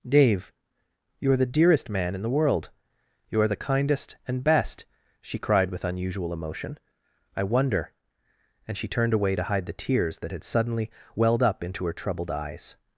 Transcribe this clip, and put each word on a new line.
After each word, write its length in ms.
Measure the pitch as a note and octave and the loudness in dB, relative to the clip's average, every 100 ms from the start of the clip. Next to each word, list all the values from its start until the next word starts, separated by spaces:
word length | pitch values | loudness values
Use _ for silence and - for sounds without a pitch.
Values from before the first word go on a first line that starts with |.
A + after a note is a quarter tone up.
| C3 | 4
"Dave, 440 | C#3+ C3 G2 - _ _ _ _ _ _ _ | 4 6 4 -2 _ _ _ _ _ _ _
you 120 | C3+ | 0
are 60 | C3 | 2
the 80 | |
dearest 420 | B2+ C#3+ E3+ D#3+ - | 2 4 4 4 2
man 280 | G2 F2+ | -2 -2
in 80 | F#2+ | -2
the 60 | A2 | -2
world. 420 | C#3 D#3 F2+ - _ _ _ _ _ _ | 0 2 0 -2 _ _ _ _ _ _
You 100 | G#2+ | 0
are 60 | G#2+ | 2
the 80 | |
kindest 600 | G#2 - C3+ C#3 C#3+ - - - | 0 0 0 2 -2 -4 -10 -6
and 160 | B2+ | -2
best," 420 | C#3 D#3 - - - _ _ _ | 2 2 2 -6 -14 _ _ _
she 160 | - A#2 | -10 -8
cried 320 | - G2+ F#2 | 2 2 2
with 160 | F#2+ | -2
unusual 480 | F#2 F#2 F#2 F#2+ E2+ | -4 -2 -4 -2 -4
emotion. 460 | E2+ D#2+ D#2 - D3 _ _ _ _ _ | -4 -6 -6 -10 -10 _ _ _ _ _
"I 80 | - | -6
wonder" 480 | G2 A#2+ C#3 F#2+ - _ _ _ _ _ _ _ - | 0 0 2 0 -2 _ _ _ _ _ _ _ -10
and 80 | |
she 120 | G2+ - | -8 -4
turned 260 | - A#2 | -2 0
away 220 | A2 G2+ | 2 2
to 80 | F#2+ | 0
hide 240 | F2+ G2+ F2+ | 0 -2 -2
the 100 | - | -8
tears 400 | - B2+ E2 - | 0 2 0 -2
that 120 | E2 | -8
had 120 | F2 | -6
suddenly 460 | - A#2 A#2 A#2 A2 - - - | -2 0 0 -2 -4 -8 -12 0
welled 260 | A2+ A#2 | 2 4
up 220 | A#2+ - | 2 0
into 200 | F2 F#2 | -8 -4
her 80 | F2 | -6
troubled 380 | E2 - F2 E2 | -4 -6 -4 -4
eyes. 460 | D2+ D2+ D2+ - - _ | -6 -6 -10 -12 -14 _